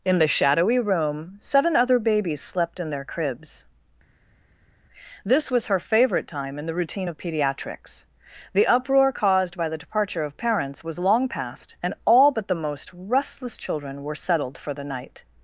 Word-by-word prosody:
In 185 -1 +2
the 160 - +5
shadowy 165 - +4
room 165 -5 -2
seven 280 +9 +3
other 250 0 +4
babies 210 - 0
slept 175 0 +1
in 170 -3 -4
their 140 -2 -5
cribs. 140 -5 -4 1.6
This 265 +6 +3
was 245 -2 +2
her 195 -3 +1
favorite 230 -1 +2
time 140 -2 -6
in 150 - -7
the 165 0 -4
routine 180 +2 -3
of 170 -3 -6
pediatrics. 150 -6 -3 0.5
The 425 - +4
uproar 270 +2 +4
caused 190 -5 +1
by 165 -2 -2
the 160 -1 -6
departure 200 -6 -2
of 145 -1 -8
parents 195 -12 -2
was 165 +1 -4
long 215 +8 +3
past - - -6
and - - -2
all 270 +5 +7
but 220 -4 -5
the 170 -4 -1
most 145 +1 -5
restless 245 +6 -1
children 140 -2 -4
were 150 +1 -5
settled 150 -5 +1
for 145 - -6
the 140 0 -9
night. 130 -3 -9
180 Hz, 170 wpm, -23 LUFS, 150-230 Hz, 1.6 s, all